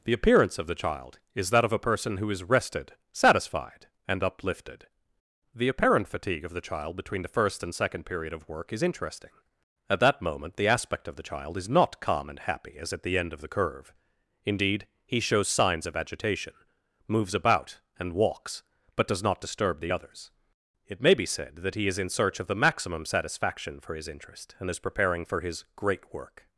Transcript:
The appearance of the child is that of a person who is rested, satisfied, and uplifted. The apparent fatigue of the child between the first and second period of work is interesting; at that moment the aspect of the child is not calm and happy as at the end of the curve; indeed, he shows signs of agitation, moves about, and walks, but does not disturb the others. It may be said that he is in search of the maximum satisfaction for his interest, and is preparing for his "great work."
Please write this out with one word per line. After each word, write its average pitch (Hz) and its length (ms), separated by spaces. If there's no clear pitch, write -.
The 117 100
appearance 160 440
of 80 80
the 82 100
child 67 440
is 95 160
that 117 140
of 104 60
a 107 80
person 110 380
who 104 140
is 92 120
rested, 98 500
satisfied, - 720
and 95 160
uplifted. - 640
The 120 140
apparent 143 400
fatigue 82 360
of 82 100
the 87 80
child 80 340
between 95 260
the 85 60
first 104 340
and 87 140
second 92 300
period 80 280
of 80 160
work 80 240
is 110 80
interesting; - 480
at 98 80
that 127 240
moment 78 320
the 101 120
aspect - 400
of 78 100
the - 60
child 76 320
is 95 140
not 151 320
calm 73 300
and 69 80
happy - 400
as 82 120
at 90 120
the 90 120
end 87 160
of 76 100
the 76 60
curve; 69 460
indeed, 101 440
he 123 140
shows 107 280
signs 90 380
of 82 100
agitation, - 580
moves 107 280
about, 98 440
and 90 140
walks, - 500
but - 120
does 92 140
not 98 200
disturb 87 400
the 85 120
others. - 400
It 101 140
may 156 120
be 95 140
said 73 300
that 92 180
he 101 140
is 92 100
in 92 100
search 98 300
of 95 80
the 98 80
maximum 95 500
satisfaction 80 760
for 80 160
his 78 100
interest, - 540
and 92 100
is 85 80
preparing 90 460
for 87 160
his 85 240
"great - 380
work." - 320